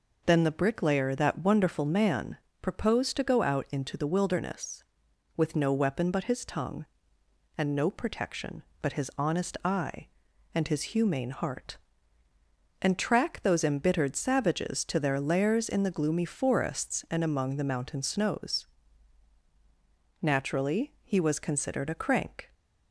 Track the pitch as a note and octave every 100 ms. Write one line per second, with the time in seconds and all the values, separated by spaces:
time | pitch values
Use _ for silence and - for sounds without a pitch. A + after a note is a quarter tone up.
0 | _ _ - E3+ D#3+ D3+ F#3+ A#3 D#3+ C#3+
1 | C3+ C3+ D3 - F3+ G#3+ F#3 - D3 F3+
2 | G#3+ B2 - - _ _ - - G#3+ A#3
3 | C4 - C4 B3 C#3 C#3 - C#3 C3+ -
4 | C#3+ F#3+ G3 F3+ B1+ - - - _ _
5 | _ _ _ - D#3+ D#3 C#3 C#3 C#3 C3+
6 | F3+ F#3+ - B3 - D#3+ B2+ - D3+ _
7 | _ _ _ _ _ - D3 C#3+ D#3 -
8 | A3 - - - - D#3+ - _ D3 D3
9 | C3 - D3+ E3+ F3 - F3+ G3 C#3+ -
10 | - _ _ _ _ E3+ D#3 D3 - A3
11 | A3 C#3 A#2+ C#3 D#3 B2+ - - _ _
12 | _ _ _ _ _ _ _ _ F#3+ F#3
13 | - A#3+ D#4+ - G3+ E3+ D3+ C#3+ F#3 F3+
14 | C#3 - - C4+ G3+ - - - - E3
15 | C#3 C#3 C#3+ F3+ G#3 A3+ A3 G3+ G3 E3+
16 | D3+ E3 F3 - C4 G3 - - - -
17 | - E3 E3 C#3+ C3 C#3 C#3 B2+ B2 C3+
18 | C#3 - G#3 - - - - _ _ _
19 | - - _ _ _ _ _ _ _ _
20 | _ _ D#3+ C3+ - C#3 C#3 F3+ D4 _
21 | _ G3 D#3 D3+ - C#3+ - - C#3 E3
22 | - B3+ - - - _ _ _ _